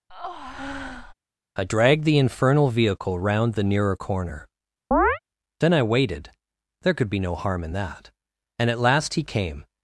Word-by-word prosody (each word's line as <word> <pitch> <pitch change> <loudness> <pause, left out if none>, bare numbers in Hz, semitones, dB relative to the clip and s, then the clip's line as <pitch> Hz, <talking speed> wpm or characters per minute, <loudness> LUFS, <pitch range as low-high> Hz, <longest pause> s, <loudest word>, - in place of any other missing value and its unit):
I - - 0
dragged 120 +10 +3
the 155 -2 +5
infernal 135 +2 +3
vehicle 105 -6 0
round 105 +4 0
the 105 - -1
nearer 100 -1 0
corner. 90 -7 -7 1.1
Then 160 +3 +4
I 160 -5 +5
waited, 120 +4 0 0.5
there 185 0 +2
could 130 -7 -2
be 100 -1 -3
no 90 -2 -4
harm 90 0 -4
in 80 +2 -10
that, 100 -2 -8 0.5
and 120 0 +1
at 120 0 -1
last 140 +5 +3
he 165 - -1
came. 90 - -5
110 Hz, 145 wpm, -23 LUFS, 95-130 Hz, 1.1 s, the